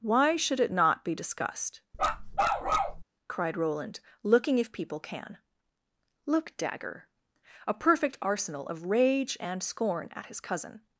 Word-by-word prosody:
"Why 255 +8 +5
should 305 -5 +1
it 245 - +3
not 175 -3 +4
be 165 - -1
discussed?" - - -3 1.5
cried 170 -3 -3
Roland, 160 +5 -3 0.2
looking 245 +5 +5
if 235 -1 -1
people 160 -7 -7
can - - -11 0.9
look 320 +2 0
dagger - - -6 0.6
a - - +2
perfect 310 -4 +3
arsenal 195 -8 -1
of 170 +1 -8
rage 255 +6 +3
and 185 +1 -5
scorn 195 -6 -1
at - - -10
his - - -5
cousin. 225 -2 -6
215 Hz, 130 wpm, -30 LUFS, 175-265 Hz, 1.5 s, Why